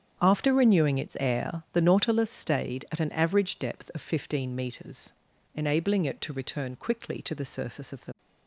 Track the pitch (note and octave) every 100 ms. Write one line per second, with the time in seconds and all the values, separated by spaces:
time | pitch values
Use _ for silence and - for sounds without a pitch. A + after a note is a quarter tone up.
0 | _ _ F#3 G3 C4+ C4 A#3+ F#3 D3+ C3+
1 | - - C3 A#2+ - D#3+ - F3+ E3 G3
2 | - A3 A3+ - - C#3 B2+ B2+ - -
3 | D#3 - E3 G3+ G3 - B2+ - - -
4 | - D3+ - C#3+ B2+ B2+ B2+ - - A2+
5 | - _ _ _ _ - D3+ D#3 E3 G3+
6 | D3 - - C3+ C3 - B2+ B2+ - A#3
7 | - B2+ - C#3+ C#3 - B2 - C3+ C3+
8 | - - _ _